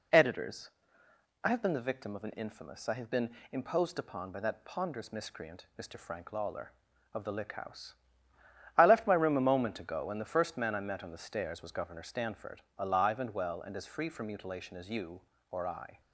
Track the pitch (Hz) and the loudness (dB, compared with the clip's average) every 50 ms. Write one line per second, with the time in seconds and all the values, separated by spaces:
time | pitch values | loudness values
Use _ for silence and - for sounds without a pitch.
0 | _ _ - 160 143 127 - 82 - - - - - - _ _ _ _ _ _ | _ _ 10 10 10 8 2 -2 -6 -6 -8 -12 -16 -18 _ _ _ _ _ _
1 | - _ - _ _ _ _ _ - - 240 233 233 190 160 127 117 131 127 127 | -20 _ -20 _ _ _ _ _ 0 0 0 2 0 0 0 0 -2 -4 -4 -4
2 | - 104 101 98 104 107 - - 110 107 - - 80 71 - - - - 110 123 | -6 -8 -8 -6 -8 -8 -6 -6 -8 -8 -8 -12 -14 -14 -14 -8 -4 -4 -4 -4
3 | 120 107 - 123 117 113 117 - - - - 135 123 - - 170 175 160 - - | -4 -2 0 0 0 -2 -6 -14 -16 -8 -8 -8 -6 0 0 0 0 0 -2 -8
4 | - - - 95 92 95 90 98 101 110 - - _ - - 180 185 180 135 120 | -8 -6 -8 -8 -8 -6 -6 -2 -2 -2 -2 -4 _ -8 -6 -4 -4 -4 -4 -8
5 | 107 - - 107 - - - - 82 80 85 - - _ _ - - - - 95 | -8 -8 -8 -8 -8 -10 -12 -12 -12 -12 -12 -16 -20 _ _ -14 -14 -12 -12 -16
6 | - - 85 87 87 - 104 107 104 95 - 69 57 - - _ _ _ _ _ | -10 -10 -10 -10 -10 -8 -6 -4 -4 -4 -4 -8 -12 -12 -16 _ _ _ _ _
7 | _ _ - 113 104 107 101 107 104 - - - - - - - - - - _ | _ _ -8 -6 -4 -4 -4 -4 -6 -6 -8 -10 -10 -12 -14 -14 -16 -16 -18 _
8 | _ _ _ _ _ _ _ _ - - - - - - _ - 165 180 226 220 | _ _ _ _ _ _ _ _ -20 -20 -20 -20 -20 2 _ 8 10 10 10 8
9 | - 208 185 165 160 156 147 135 131 131 135 135 123 107 90 - 85 - 80 78 | 8 4 6 6 6 4 4 6 6 6 6 6 4 0 -4 -6 -8 -4 -4 -4
10 | 67 92 104 107 110 - - 165 170 165 - 127 117 113 107 101 101 101 98 90 | -2 -4 -4 -6 -6 2 2 2 2 2 0 -2 0 0 0 -2 -2 -4 -6 -6
11 | 101 87 82 82 - - - 107 95 78 85 - - 82 - 92 87 - 85 82 | -6 -10 -12 -12 -12 -6 -4 -2 -2 -2 -4 -8 -10 -8 -4 -4 -4 -4 -8 -14
12 | 85 - - 120 117 113 101 - - - - - _ _ _ - 98 95 92 92 | -14 -8 -6 -4 -4 -4 -6 -8 -12 -14 -14 -14 _ _ _ -6 0 2 4 4
13 | 95 107 110 123 131 113 98 104 90 87 85 87 - 101 98 101 - - - - | 6 4 2 0 -4 -4 -2 -2 -2 -2 -2 -4 -6 -8 -8 -8 -8 -8 -6 -6
14 | 156 160 - - 117 107 104 101 - 92 92 92 - - 92 90 90 95 113 110 | -6 -6 -6 -6 -6 -6 -6 -8 -6 -8 -8 -8 -8 -10 -12 -12 -8 -6 -4 -4
15 | 90 82 87 92 _ _ _ _ _ _ - 90 87 90 82 85 - - - - | -4 -6 -10 -14 _ _ _ _ _ _ -6 -4 -4 -4 -4 -6 -12 -14 -16 -20
16 | _ _ | _ _